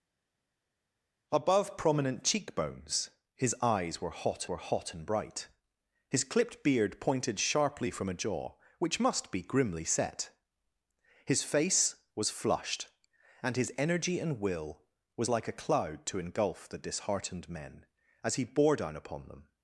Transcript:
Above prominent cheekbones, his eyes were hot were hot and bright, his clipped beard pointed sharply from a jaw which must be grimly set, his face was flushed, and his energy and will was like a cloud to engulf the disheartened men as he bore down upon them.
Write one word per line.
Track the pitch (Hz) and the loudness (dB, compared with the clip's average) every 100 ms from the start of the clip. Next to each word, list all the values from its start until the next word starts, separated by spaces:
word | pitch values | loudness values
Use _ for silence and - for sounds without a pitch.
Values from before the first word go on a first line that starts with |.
| _ _ _ _ _ _ _ _ _ _ _ _ _ | _ _ _ _ _ _ _ _ _ _ _ _ _
Above | 151 147 196 196 - | 2 6 4 4 0
prominent | 165 147 135 123 | 2 4 2 0
cheekbones, | - 214 - - 76 65 69 - - _ _ - | 0 0 -2 -4 -4 -6 -4 -4 -4 _ _ -2
his | 127 - | -2 2
eyes | 120 104 87 - | 2 2 0 -4
were | 87 | -6
hot | - 117 90 - | -2 -2 -2 -6
were | 87 | -6
hot | - 101 - | -2 -4 -4
and | 85 80 | -10 -2
bright, | 107 78 - - _ _ _ _ _ _ | -2 -2 -10 -12 _ _ _ _ _ _
his | 135 | -2
clipped | - 226 233 - | 2 0 0 0
beard | 151 127 101 - | 2 4 4 2
pointed | - 131 123 101 | 0 0 0 -2
sharply | - 151 143 - 120 | 0 2 2 0 -4
from | - 95 | -2 -4
a | |
jaw | 90 113 82 64 - _ _ | -2 -2 -4 -6 -12 _ _
which | 165 - | -2 2
must | 247 - - | 2 0 -4
be | 95 | -6
grimly | 85 131 120 82 | 0 2 2 0
set, | 82 - 98 - - _ _ _ _ _ _ _ _ _ | 0 0 0 -4 -12 _ _ _ _ _ _ _ _ _
his | - 139 | 0 0
face | - 151 170 - - - _ | 2 2 4 4 2 -2 _
was | - 104 | -4 -2
flushed, | - 110 82 - - - _ _ _ _ - | 0 0 0 0 -6 -8 _ _ _ _ -4
and | 127 117 | -2 0
his | 127 - | 0 0
energy | 151 175 170 175 | 0 0 0 -2
and | 160 123 | -2 0
will | 101 85 76 76 _ _ _ - | 0 0 -4 -10 _ _ _ -2
was | 120 | 2
like | 117 - | 2 0
a | - | -8
cloud | - 147 87 78 - | 0 2 2 -6 -4
to | 98 | -4
engulf | 85 117 101 78 - | -2 2 0 0 -12
the | 82 | -10
disheartened | - - - 98 - 90 85 | -6 -6 -2 -2 -2 -10 -10
men | 85 71 73 - _ _ _ | -10 -10 -16 -20 _ _ _
as | 113 | -4
he | - | -2
bore | 120 - 147 135 | 0 4 4 4
down | 82 76 | 0 -6
upon | - 71 69 | -10 -12 -12
them. | 69 - _ | -18 -20 _